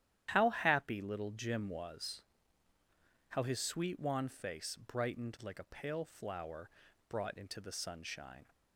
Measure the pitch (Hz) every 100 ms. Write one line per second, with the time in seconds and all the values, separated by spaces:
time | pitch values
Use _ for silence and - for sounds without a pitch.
0 | _ _ - 190 226 - 170 143 - 107
1 | 98 104 104 107 117 113 101 82 87 78
2 | - - _ _ _ _ _ _ _ _
3 | _ _ _ - 123 127 - 165 180 -
4 | 143 135 131 - 98 80 - - 113 120
5 | 120 120 120 - 107 95 101 - 143 156
6 | 156 - 107 90 82 80 - - - _
7 | _ 113 98 - 98 - 101 - - 85
8 | 82 - 69 64 69 _ _